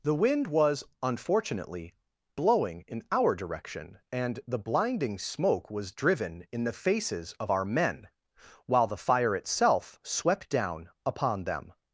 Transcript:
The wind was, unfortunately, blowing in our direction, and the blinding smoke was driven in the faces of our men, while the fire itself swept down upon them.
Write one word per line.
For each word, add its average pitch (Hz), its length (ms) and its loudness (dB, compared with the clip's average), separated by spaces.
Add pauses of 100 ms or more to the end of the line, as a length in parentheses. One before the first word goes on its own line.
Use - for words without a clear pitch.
The 151 120 2
wind 262 320 2
was, 151 380 2 (180)
unfortunately, 117 920 -2 (400)
blowing 139 540 0
in 113 240 -8
our 202 240 2
direction, 82 640 -10 (120)
and 123 380 -4
the 123 100 -2
blinding 135 600 -2
smoke 143 520 -2
was 104 220 -6
driven 101 640 0
in 120 100 -2
the 117 160 -4
faces 113 580 -2
of 101 140 -2
our 95 160 2
men, 104 440 -2 (580)
while 123 200 6
the 101 140 -8
fire 123 340 4
itself - 680 2
swept - 480 -2
down 87 400 -2 (140)
upon 113 400 0
them. 85 280 -4 (220)